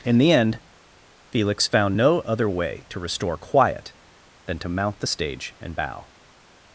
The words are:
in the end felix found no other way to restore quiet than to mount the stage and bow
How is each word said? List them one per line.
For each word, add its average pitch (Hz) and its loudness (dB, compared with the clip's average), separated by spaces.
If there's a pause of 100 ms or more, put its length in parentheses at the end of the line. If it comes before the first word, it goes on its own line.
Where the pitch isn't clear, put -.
in 120 4
the 147 6
end 117 2 (720)
felix 104 0
found 101 2
no 143 4
other 113 -2
way 87 -4
to - -10
restore 85 -4
quiet - 0 (540)
than 87 -4
to 90 -8
mount 98 -2
the - -6
stage 69 -6
and 85 -10
bow 69 -6 (680)